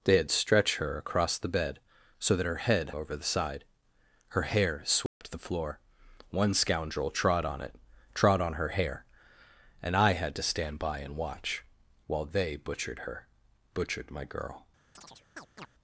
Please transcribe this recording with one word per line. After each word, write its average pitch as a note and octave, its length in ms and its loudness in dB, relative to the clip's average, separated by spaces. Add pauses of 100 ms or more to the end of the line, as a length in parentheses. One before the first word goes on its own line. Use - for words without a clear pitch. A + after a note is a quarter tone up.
They F#2+ 140 6
had D#2 140 2
stretched - 440 2
her D2 220 -4
across E2 400 0
the - 100 -6
bed, E2+ 320 -2 (400)
so - 160 4
that F2+ 100 -2
her E2+ 120 -2
head F2 380 2
over D#2 200 -6
the D2 80 -10
side. D#2 420 -2 (640)
Her F2 140 0
hair E2 420 2
swept - 460 -2
the - 80 -8
floor D#2+ 400 -4 (520)
one G2 220 4
scoundrel D#2+ 580 0
trod F2 340 2
on C#2+ 160 -4
it... - 140 -8 (380)
trod G2 280 6
on E2 120 0
her D#2 160 -2
hair! D#2 360 -2 (760)
And F2+ 160 0
I G2+ 160 6
had E2 220 -2
to D#2+ 80 -4
stand D2+ 360 -2
by D2+ 200 -2
and C#2+ 180 -8
watch, - 480 -6 (420)
while D#2 180 -2
they D#2+ 320 0
butchered - 420 -6
her - 280 -10 (460)
butchered - 380 -4
my C#2+ 140 -6
girl. - 420 -8 (1160)